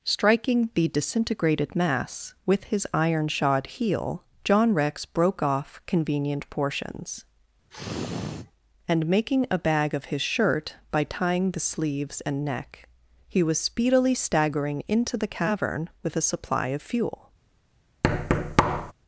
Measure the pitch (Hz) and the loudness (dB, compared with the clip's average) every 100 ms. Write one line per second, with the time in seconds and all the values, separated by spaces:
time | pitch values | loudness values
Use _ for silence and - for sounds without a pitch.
0 | - - 208 226 - 240 226 - 165 147 | -4 2 4 4 2 0 2 2 2 0
1 | - 226 226 220 160 151 147 170 175 127 | 0 -2 0 0 2 2 0 0 0 0
2 | - - - - - 196 - 202 - 156 | -4 -10 -16 -6 0 0 0 -4 -2 0
3 | 165 160 151 - 143 135 - - 226 139 | 2 2 0 0 2 0 -2 -4 -2 -2
4 | - 160 _ _ - 202 233 175 147 - | -4 -8 _ _ 2 4 4 2 0 -2
5 | - - 175 196 147 135 - - - 175 | -6 2 2 2 0 0 -4 -16 -2 0
6 | 156 147 143 143 - - 143 - - - | 2 0 0 -4 -6 -2 -2 -2 -8 -10
7 | - - - _ _ _ _ - - - | -12 -14 -16 _ _ _ _ -12 -8 -6
8 | - - - - - _ _ _ - 165 | -6 -6 -6 -10 -14 _ _ _ -2 0
9 | 160 190 226 262 254 185 160 156 151 143 | 2 0 2 0 2 0 2 2 0 -2
10 | - 143 - - 202 151 - - _ 151 | -4 -4 -2 0 2 2 -4 -16 _ -2
11 | 147 - 180 180 190 175 - - 156 139 | -2 -2 0 2 0 -2 -6 -2 -2 -2
12 | 143 - - 139 147 123 - - - _ | -6 -6 -4 -2 -2 -2 -6 -16 -20 _
13 | _ _ _ 190 160 160 - - 240 262 | _ _ _ 2 2 0 -2 0 4 4
14 | 254 254 - 156 151 147 143 143 - 220 | 4 0 2 2 2 0 -2 -4 0 2
15 | 240 220 208 - 220 208 - 104 170 _ | 2 -2 -4 -2 -2 0 -2 -2 -6 _
16 | 170 160 - 170 - 117 127 143 - 233 | -4 -2 -2 -4 -2 -2 -2 -4 -4 -2
17 | 220 - - _ _ _ _ _ _ _ | -2 -4 -18 _ _ _ _ _ _ _
18 | - - - - - - - - - - | 0 0 0 -2 2 2 2 -2 -8 -16